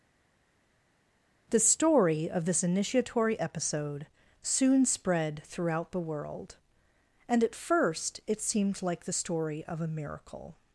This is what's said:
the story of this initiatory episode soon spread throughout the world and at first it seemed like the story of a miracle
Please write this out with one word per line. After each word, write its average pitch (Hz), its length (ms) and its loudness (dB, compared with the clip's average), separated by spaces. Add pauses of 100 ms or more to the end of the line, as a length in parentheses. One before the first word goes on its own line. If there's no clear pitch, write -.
(1500)
the 226 80 4
story 190 680 4
of 170 160 -2
this 180 180 0
initiatory 220 800 0
episode 147 680 -6 (360)
soon 269 420 4
spread 156 640 0
throughout 165 460 -4
the 185 80 -2
world 151 560 -8 (680)
and 233 160 4
at 226 120 0
first - 720 0
it 214 160 -2
seemed 196 400 -2
like 175 240 -4
the 185 60 -6
story 160 580 -4
of 160 120 -8
a 165 60 -4
miracle 156 680 -10 (180)